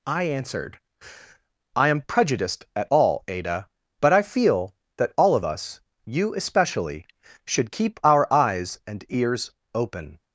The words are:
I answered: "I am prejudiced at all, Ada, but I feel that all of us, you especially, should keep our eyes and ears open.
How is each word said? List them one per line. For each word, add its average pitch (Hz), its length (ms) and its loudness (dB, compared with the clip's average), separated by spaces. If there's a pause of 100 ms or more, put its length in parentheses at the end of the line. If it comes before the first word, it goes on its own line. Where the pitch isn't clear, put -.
I 160 160 -2
answered: 135 560 -6 (960)
"I 139 140 4
am 147 120 2
prejudiced 139 640 0 (100)
at 104 140 -2
all, 127 380 2
Ada, 90 400 -6 (320)
but 147 120 4
I 202 100 4
feel 139 520 0 (240)
that 123 200 -2
all 180 160 4
of 95 120 0
us, - 360 -8 (240)
you 170 300 -4
especially, 90 720 -2 (400)
should 120 260 -2
keep 220 320 -4
our 147 280 4
eyes 101 540 0
and 104 220 -10
ears 120 440 -2 (220)
open. 85 460 -6 (140)